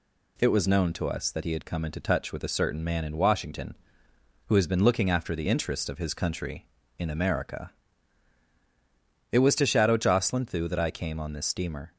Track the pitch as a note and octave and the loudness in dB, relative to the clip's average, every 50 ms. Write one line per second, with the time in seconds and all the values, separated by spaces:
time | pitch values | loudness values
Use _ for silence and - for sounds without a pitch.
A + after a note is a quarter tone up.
0 | _ _ _ _ _ _ _ - - A#2+ G#2 G#2+ E2+ G2 G2 G2 F#2 E2+ D#2+ - | _ _ _ _ _ _ _ 0 2 4 4 4 4 4 4 4 4 2 0 -2
1 | E2 C#2+ D#2+ D#2+ - - - D#2+ E2 E2 D#2+ D#2 - - F2 D#2+ D#2+ D#2 - E2 | -2 -4 -4 -4 -6 -6 -6 -4 -4 -2 -4 -4 -4 -4 -4 -4 -2 -4 -6 -6
2 | - - F2+ D#2 - - - D2+ - - - - F2+ D2+ - D#2+ D#2+ E2+ E2 E2 | 0 2 2 2 2 -4 -8 -6 -6 -4 0 0 0 0 0 -2 -2 -2 -2 -2
3 | D#2+ D2+ D2+ D#2 F2+ G#2+ G#2 - - E2 C#2+ D2 C#2 - - _ _ _ _ _ | -2 -4 -2 2 2 2 2 2 -2 -8 -8 -8 -10 -10 -12 _ _ _ _ _
4 | _ _ _ _ _ _ _ _ _ - A2 G2+ F2+ D#2 F#2 F2+ G2 A#2+ A#2+ - | _ _ _ _ _ _ _ _ _ 2 4 4 4 4 2 4 4 4 4 4
5 | G2+ F#2 F2+ E2+ - - E2+ D#2 D2+ E2+ A#2+ D3+ - - C#2 - - - D2 - | 0 2 2 0 0 -2 -4 -2 0 0 0 0 0 -4 -4 -4 -4 -8 -6 -4
6 | E2+ D2+ - - F#2 F2 D#2+ - - C#2 D2 - _ _ _ _ _ _ _ - | -4 -6 -4 -2 -2 -2 -2 -4 -8 -8 -8 -10 _ _ _ _ _ _ _ -6
7 | F2 D#2+ D2+ D#2+ F2+ F#2+ D#2 C2 C2 - - - - - _ _ _ _ _ _ | -6 -4 -2 -2 0 0 0 -2 -4 -8 -10 -10 -10 -14 _ _ _ _ _ _
8 | _ _ _ _ _ _ _ _ _ _ _ _ _ _ _ _ _ _ _ _ | _ _ _ _ _ _ _ _ _ _ _ _ _ _ _ _ _ _ _ _
9 | _ _ _ _ _ _ - B2 C3 C#3 C#3 - D3 B2 - B2 A2 A2 A2+ A2 | _ _ _ _ _ _ 2 4 4 4 4 2 0 2 4 4 4 4 4 2
10 | - A2 F#2 F#2+ - - - B2+ C3 - - E2+ E2+ E2 F2 E2 E2+ E2 - - | 4 4 4 4 2 0 -2 -2 -4 -2 -2 -2 -2 -2 0 0 0 -2 -2 -4
11 | F2 D#2+ D#2 D#2+ D#2 D2+ D2+ D2 - - - - F2+ E2+ D#2 C#2+ C#2+ - _ | -6 -4 -4 -4 -4 -6 -6 -6 -6 -6 -4 -4 -4 -4 -4 -8 -10 -12 _